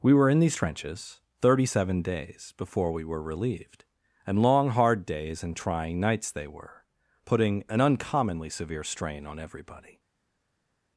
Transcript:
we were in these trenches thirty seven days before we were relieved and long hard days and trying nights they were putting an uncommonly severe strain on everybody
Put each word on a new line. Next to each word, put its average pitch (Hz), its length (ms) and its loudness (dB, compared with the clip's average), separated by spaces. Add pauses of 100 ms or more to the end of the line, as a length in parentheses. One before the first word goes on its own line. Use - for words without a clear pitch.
we 131 120 8
were 139 160 6
in 151 80 6
these 165 160 4
trenches - 680 -6 (200)
thirty 131 240 6
seven 95 400 2
days 82 560 -8
before 90 340 -2
we 80 100 -4
were 80 200 -6
relieved 85 640 -6 (400)
and 98 160 2
long 139 280 4
hard 117 360 2
days 78 360 -6
and 85 140 -6
trying 85 440 -4
nights 107 300 0
they 76 160 -10
were - 380 -18 (400)
putting 104 460 0
an 110 100 0
uncommonly 113 680 0
severe 78 340 -8
strain 73 420 -8
on 76 120 -12
everybody 73 560 -16 (1040)